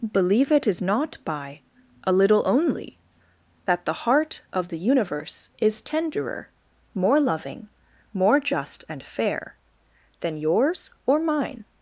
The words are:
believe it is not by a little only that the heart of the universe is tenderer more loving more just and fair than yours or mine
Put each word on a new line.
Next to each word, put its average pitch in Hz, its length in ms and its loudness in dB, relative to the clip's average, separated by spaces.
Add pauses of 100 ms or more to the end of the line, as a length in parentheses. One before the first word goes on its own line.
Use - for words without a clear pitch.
believe 202 420 2
it 294 140 4
is 185 160 0
not 220 420 -2
by 143 380 -8 (440)
a 185 60 2
little 196 340 4
only 262 540 0 (680)
that 175 180 0
the - 240 -4
heart 302 340 0 (120)
of 180 160 -2
the 165 80 -6
universe 190 720 -2 (100)
is 214 220 2
tenderer 285 720 -4 (420)
more 208 260 4
loving 202 480 -2 (460)
more 202 260 4
just 160 480 -4
and 151 140 -8
fair - 560 -4 (600)
than 160 180 -4
yours 208 540 0 (140)
or 285 120 4
mine 302 460 -2 (180)